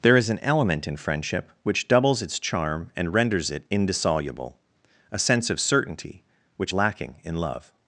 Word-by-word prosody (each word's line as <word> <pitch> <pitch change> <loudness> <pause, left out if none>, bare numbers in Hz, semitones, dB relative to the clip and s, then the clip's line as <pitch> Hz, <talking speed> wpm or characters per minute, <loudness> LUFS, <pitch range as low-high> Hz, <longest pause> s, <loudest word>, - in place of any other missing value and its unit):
There 120 +2 +9
is 115 -3 +3
an 110 - -1
element 105 - +1
in 75 -2 -5
friendship 75 0 -4
which - - 0
doubles 130 0 +5
its 100 - -4
charm 80 +1 -3
and 85 -2 -3
renders 105 -10 +2
it 75 - -8
indissoluble 80 -10 -1 0.5
a - - -6
sense 120 -2 +3
of - - -2
certainty 135 - 0 0.3
which 95 - -3
lacking 100 +2 -1
in 85 0 -6
love. 85 -7 -6
95 Hz, 170 wpm, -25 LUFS, 80-115 Hz, 0.5 s, There